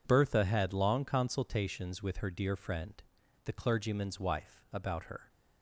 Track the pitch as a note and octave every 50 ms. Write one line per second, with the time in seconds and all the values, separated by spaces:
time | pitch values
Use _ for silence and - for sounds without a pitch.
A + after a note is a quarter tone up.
0 | _ - B2+ C3+ C#3+ - - A2 G2 F2+ A2 G#2+ F#2+ F#2 G2+ G2 G2 G2+ A#2 C3+
1 | C#3+ - - C3 B2+ B2+ - - B2 - - A2+ G2+ F#2+ - - F#2 F2+ F#2 -
2 | G2+ F#2+ F2+ - - G2 F2 - G2 F#2+ G2 - - - F2+ E2 D#2+ - - -
3 | - _ _ _ _ _ _ _ _ - - - - B2 A2+ A2+ G#2 A2 G#2 G#2
4 | G2+ G2 F#2 - F#2+ F2+ D#2+ D2+ - - - - _ _ - G2 F#2 G2 F2 D#2+
5 | - - - - - - _ _ _ _ _ _